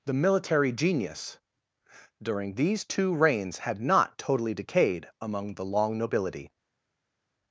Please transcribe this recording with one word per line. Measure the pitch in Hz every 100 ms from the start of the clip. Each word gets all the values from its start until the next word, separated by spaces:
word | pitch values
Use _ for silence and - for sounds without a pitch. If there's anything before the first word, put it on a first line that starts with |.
The | -
military | 135 180 196 185 151 139
genius | 117 170 165 87 76 - - _ _ _ _ _ - - _
during | 113 101 98
these | 95 165 214
two | - - 190
reigns | 160 156 117 95 90
had | 131 104
not | 127 190 - -
totally | - 131 113
decayed | 101 98 180 131 87 - _
among | 110 104 101 92
the | 95
long | 101 110 110
nobility. | 117 120 95 78 71 _ _ _ _ _ _ _ _ _ _